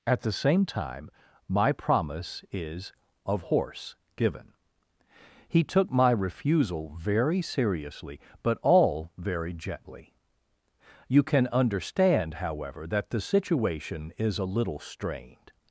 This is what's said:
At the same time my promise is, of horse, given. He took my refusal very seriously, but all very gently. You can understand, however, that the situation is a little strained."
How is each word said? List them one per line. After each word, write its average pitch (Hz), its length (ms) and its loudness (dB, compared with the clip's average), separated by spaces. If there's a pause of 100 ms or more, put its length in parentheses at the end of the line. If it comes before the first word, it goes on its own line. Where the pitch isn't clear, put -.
At 123 140 0
the 110 100 -2
same 170 340 2
time 73 440 -8 (380)
my 101 240 2
promise 85 800 -2
is, 87 420 -6 (320)
of 101 180 -2
horse, - 520 -2 (200)
given. - 380 -2 (920)
He 165 160 4
took 190 280 2
my 127 200 6
refusal 95 840 0
very 113 440 0
seriously, 78 760 -4 (220)
but 117 200 0
all 104 560 4
very 87 360 -2
gently. 80 600 -10 (960)
You 135 140 6
can 127 240 4
understand, 120 880 2
however, 76 520 -6
that 104 220 -2
the 120 100 -2
situation 95 1000 -2
is 107 220 0
a 98 60 0
little 95 340 -2
strained." 64 720 -10 (180)